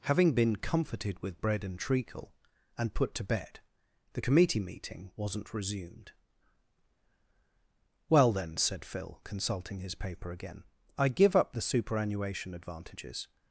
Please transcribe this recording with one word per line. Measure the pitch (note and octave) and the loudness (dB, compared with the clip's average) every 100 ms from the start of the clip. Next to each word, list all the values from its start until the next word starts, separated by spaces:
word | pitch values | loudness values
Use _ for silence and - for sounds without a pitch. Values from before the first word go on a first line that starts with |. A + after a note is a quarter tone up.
Having | - C#3+ F3 | 2 4 4
been | A#2+ A#2 | 6 4
comforted | G#2 - D#3+ D#3+ A2+ G#2 F2+ | 2 0 0 0 -4 -4 -4
with | G2 F2 | -8 -2
bread | A2 G#2+ | -2 0
and | F#2+ F2+ | -4 -6
treacle, | - C3 A#2 - - _ _ _ _ - | 0 0 0 -12 -14 _ _ _ _ -4
and | A#2 | -2
put | - - | 2 0
to | - | 0
bed, | G2 A2 - - _ _ _ _ _ | -2 -2 -2 -16 _ _ _ _ _
the | - | -4
committee | A#2 D3 F3+ A2 | 4 6 6 2
meeting | F2+ F2 - - F#2+ | -2 -8 -12 -12 -12
wasn't | - G#2 G#2 - | -8 -6 -6 -6
resumed. | A2 G2 G2+ E2+ - - _ _ _ _ _ _ _ _ _ _ _ _ _ _ _ _ _ _ _ _ | -6 -4 -6 -8 -14 -20 _ _ _ _ _ _ _ _ _ _ _ _ _ _ _ _ _ _ _ _
"Well, | D#3 B2 | 6 8
then," | F#2+ E2+ D#2+ | 4 -2 -2
said | - F#2 | -2 -2
Phil, | - F#2 E2+ D#2+ | -8 -8 -8 -14
consulting | - G2+ - G2 - G2 | -8 -6 -2 -4 -4 -8
his | F#2 | -8
paper | - G2 E2+ F2+ | -6 -6 -6 -8
again, | F2 F2+ E2+ - _ _ - | -8 -10 -12 -18 _ _ 0
"I | C#3 | 0
give | B2+ G3 | 6 6
up | F#3 - | 6 2
the | A#2+ | -4
superannuation | - B2 - A2 G#2 G#2 G2+ G2 F#2+ | 0 0 0 -2 -2 -2 -4 -6 -8
advantages. | E2+ - E2 F2+ - C2 - - _ _ | -10 -10 -12 -12 -14 -12 -10 -12 _ _